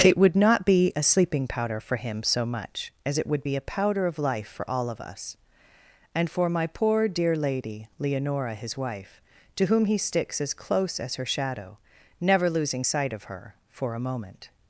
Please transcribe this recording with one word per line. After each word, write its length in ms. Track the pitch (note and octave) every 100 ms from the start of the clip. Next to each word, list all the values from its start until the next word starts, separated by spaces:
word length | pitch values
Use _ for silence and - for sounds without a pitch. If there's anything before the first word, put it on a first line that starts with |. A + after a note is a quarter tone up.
It 140 | F#3+ F3
would 180 | F#3+
not 300 | F3 G#3 A#3
be 280 | G3 F#3 F3+ -
a 60 |
sleeping 440 | D3 - F#3 C#3 C3
powder 320 | - A#2 A2
for 200 | - A#2+
him 260 | A#2 G#2+
so 220 | - B2 A#2
much 440 | A#2+ F#2+ - - _
as 140 | C#3+ D3
it 80 | -
would 180 | D3
be 140 | C#3 C3+
a 40 |
powder 460 | - - G#3 G3 F3+
of 100 | D#3
life 300 | C#3+ A#2 G#2
for 220 | - -
all 200 | B2+ A#2+
of 100 | A2+
us, 360 | - - - - _ _ _ _ - _ _
and 160 | E3 E3+
for 180 | - F3
my 200 | E3+ D#3+
poor 400 | - A3 A3 A3
dear 280 | F3+ E3+ D#3+
lady, 520 | D3 C3 A2 G#2+ G#2+ _
Leonora 560 | C#3+ C3+ C#3+ C#3+ B2
his 240 | G#2 A2+ -
wife, 420 | B2+ G#2 G2 - _ _ _ -
to 100 | F#3
whom 200 | A3 G#3+
he 120 | G#3+
sticks 420 | - F3 - -
as 140 | C#3+
close 460 | - - F#3+ F#3+ -
as 160 | C3 -
her 100 | B2+
shadow, 520 | - C3+ A#2+ F#2+ G#2 _ _ _ _
never 280 | F3+ F#3+ F3
losing 360 | D#3+ D3+ B2+
sight 320 | B2+ D3+ C3+
of 100 | A2
her 300 | - F#2 - - _
for 240 | - B2
a 60 | A#2
moment. 500 | B2+ B2+ F#2+ - - _